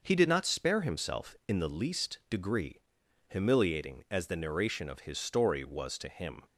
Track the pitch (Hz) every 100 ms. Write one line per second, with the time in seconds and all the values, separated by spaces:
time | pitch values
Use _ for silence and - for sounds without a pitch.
0 | - 185 165 175 - - 165 214 156 76
1 | - 62 - - - 95 80 76 127 185
2 | - - _ 107 92 113 73 - _ _
3 | _ _ _ 98 101 131 95 78 78 65
4 | - 98 87 85 80 80 107 - 76 67
5 | - 69 - 120 113 71 67 69 65 -
6 | - - 82 55 -